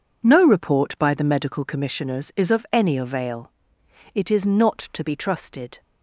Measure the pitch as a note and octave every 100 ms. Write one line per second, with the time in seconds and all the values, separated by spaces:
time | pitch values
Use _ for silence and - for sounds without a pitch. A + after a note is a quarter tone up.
0 | _ _ A3+ D#4 E4+ F#3 - C#3 C#3+ -
1 | D3 C#3+ D3 C#3+ C3+ - C#3 C#3 C#3 -
2 | C3 C3 - - F#3 A3+ - A#3 F#3+ C3
3 | B2 C3 B2 A#2 A#2 _ _ _ _ _
4 | - G#3+ F3+ G#3 G3 G3+ A3+ - - -
5 | D#3 D3 - E3+ - C3+ B2 - _ _